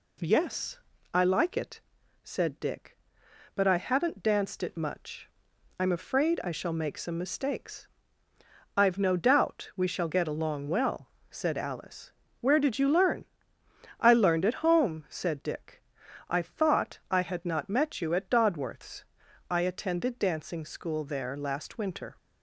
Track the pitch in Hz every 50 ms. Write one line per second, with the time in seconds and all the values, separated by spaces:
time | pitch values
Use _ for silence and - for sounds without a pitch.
0 | _ _ _ _ 175 156 202 285 370 - - - - - - - _ _ _ _
1 | _ _ - 180 185 180 185 202 302 359 - - - _ - - _ _ _ _
2 | _ _ _ _ _ - - - 175 160 139 _ - 139 - - _ - _ _
3 | _ _ _ _ _ - - - - - _ - 196 196 185 175 - - 254 277
4 | - - - - - 220 208 208 208 202 - - 185 - _ 165 160 151 - -
5 | _ - - - - _ _ _ _ _ _ _ _ _ _ - 185 185 175 170
6 | - - - 269 302 330 339 - - 180 160 - - 175 165 160 160 151 - -
7 | - 175 165 170 180 190 - - - 277 254 - _ - - - - _ _ _
8 | _ _ _ _ _ _ _ _ - _ - - - _ _ 208 202 190 180 190
9 | 196 185 185 175 - 240 277 269 - - - - - - _ - 185 180 - -
10 | 175 160 - 185 170 160 151 160 160 156 151 143 143 143 160 226 269 214 - -
11 | - _ _ _ _ _ - - - 170 147 - - 143 131 - - - - -
12 | - - _ _ _ _ _ _ - 254 294 311 262 277 220 - 277 269 302 339
13 | 381 339 - 127 - _ _ _ _ _ _ _ _ _ _ _ - - - -
14 | - 233 240 240 214 175 165 165 165 214 247 - - 330 330 330 277 175 156 160
15 | - _ - - - 175 156 139 _ 156 - - _ - - _ _ _ _ _
16 | - - - - - - 175 175 170 - _ - 311 320 254 180 214 - - -
17 | _ _ 190 185 180 - 185 175 - 175 165 156 - - 196 247 311 - - -
18 | 165 156 165 190 202 _ 247 233 226 208 170 151 135 113 - - - - - -
19 | - _ _ _ _ _ - _ _ _ 175 170 175 180 180 - - 196 175 180
20 | 175 254 240 _ - 185 165 156 - - 175 165 151 - - - - 170 156 156
21 | 151 139 151 135 127 123 135 147 143 139 135 147 - - - - 208 196 175 -
22 | 127 113 - _ _ _ _ _